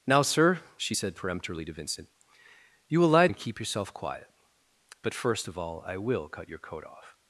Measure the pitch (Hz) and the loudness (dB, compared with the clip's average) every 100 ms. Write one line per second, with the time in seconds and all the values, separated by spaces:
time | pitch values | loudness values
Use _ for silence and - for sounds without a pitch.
0 | - 139 139 - 165 175 - - - 110 | 4 4 4 4 4 4 -6 -10 -4 -2
1 | 101 85 95 90 - 85 80 80 76 - | -4 -4 -6 -6 -6 -8 -8 -10 -8 -10
2 | 87 _ _ _ - - _ _ _ 156 | -12 _ _ _ -20 -20 _ _ _ 4
3 | 170 160 180 98 120 - 110 110 95 - | 6 8 6 2 -8 -8 -6 -4 -6 -6
4 | 76 67 - _ _ _ _ _ _ - | -8 -8 -14 _ _ _ _ _ _ -8
5 | 113 - 123 110 - 90 85 82 78 92 | -6 -2 -2 -2 -6 -8 -8 -8 -8 -6
6 | 110 110 76 - - 80 - 80 - - | -2 -2 -4 -14 -14 -16 -14 -14 -14 -20
7 | - _ | -20 _